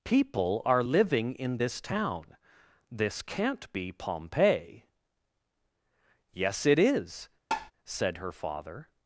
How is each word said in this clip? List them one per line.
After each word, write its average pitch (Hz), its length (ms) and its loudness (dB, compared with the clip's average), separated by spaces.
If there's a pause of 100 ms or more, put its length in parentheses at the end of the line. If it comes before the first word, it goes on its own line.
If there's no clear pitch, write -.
"People 107 600 2
are 127 180 4
living 127 520 2
in 127 240 -4
this 120 260 -2
town. 156 560 -4 (540)
This 107 320 -2
can't - 500 -4
be 92 180 -6
Pompeii." 92 920 -2 (1500)
"Yes 95 340 0
it 147 120 8
is," 190 500 0 (560)
said 92 320 -2
her 92 160 -8
father. 80 560 -10 (180)